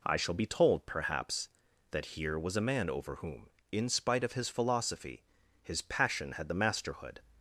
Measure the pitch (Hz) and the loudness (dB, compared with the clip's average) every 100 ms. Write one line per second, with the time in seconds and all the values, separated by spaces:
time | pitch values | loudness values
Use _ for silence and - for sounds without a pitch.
0 | - 80 - 87 110 - 165 87 - 80 | 2 2 2 0 0 6 6 6 0 -4
1 | 78 73 - - - _ _ _ _ 78 | 0 -2 -2 -6 -6 _ _ _ _ -4
2 | - - 78 78 85 104 113 135 87 69 | -4 -4 -2 0 0 0 2 2 0 -2
3 | 71 - 85 62 - _ _ 104 120 - | -4 -8 -8 -8 -14 _ _ -2 0 0
4 | - 123 120 - 117 - 120 120 - 82 | 2 2 2 -2 -2 0 2 2 0 -6
5 | 69 58 _ _ _ _ - 82 - - | -10 -14 _ _ _ _ -6 -6 -4 2
6 | 131 - 71 67 80 87 107 - - - | 2 2 -6 -6 -4 2 2 2 -6 -8
7 | 67 - - - | -10 -12 -20 -20